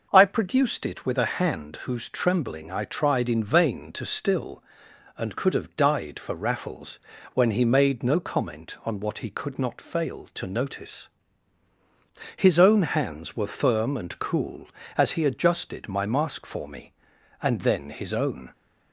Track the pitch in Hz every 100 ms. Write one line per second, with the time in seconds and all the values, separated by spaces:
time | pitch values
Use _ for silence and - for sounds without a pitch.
0 | _ 190 196 - 185 254 254 - 104 -
1 | - 120 113 - 180 92 73 - - 123
2 | - - - 185 110 78 80 95 - -
3 | 147 131 123 117 104 151 160 80 76 -
4 | - - - 190 67 - _ - - -
5 | - - 113 - 190 135 78 - 143 143
6 | 78 - - 82 107 123 - 71 71 -
7 | - - - - 120 107 117 131 143 131
8 | 123 165 - 156 95 76 82 - - 104
9 | 107 - 110 - 147 131 127 - - 165
10 | 156 69 73 - 92 101 139 - - -
11 | - _ _ _ _ _ _ _ _ _
12 | _ - - - 190 160 190 214 160 165
13 | 104 76 85 - 101 - 139 110 117 135
14 | 90 - - 160 76 71 - - - -
15 | 139 - 151 - 170 170 - - - 98
16 | 101 127 156 - - - 73 69 - _
17 | _ _ _ _ 139 113 123 95 71 -
18 | 95 107 139 67 64 - _ _ _